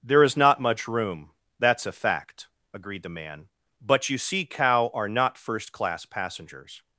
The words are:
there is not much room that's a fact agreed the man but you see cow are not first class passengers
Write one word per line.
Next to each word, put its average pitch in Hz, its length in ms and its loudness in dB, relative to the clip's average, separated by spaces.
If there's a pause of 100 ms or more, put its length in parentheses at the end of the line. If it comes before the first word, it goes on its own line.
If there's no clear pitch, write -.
there 139 200 6
is 135 120 4
not 143 240 6
much 117 280 -2
room 98 440 -4 (280)
that's 120 260 2
a 98 60 -4
fact - 560 -6 (260)
agreed 98 300 -12
the 90 80 -12
man 78 380 -14 (340)
but 131 280 2
you 135 80 -2
see 185 280 -6
cow 123 480 2
are 107 140 -4
not 123 300 0
first - 340 -8
class 87 340 -4
passengers 82 760 -12 (160)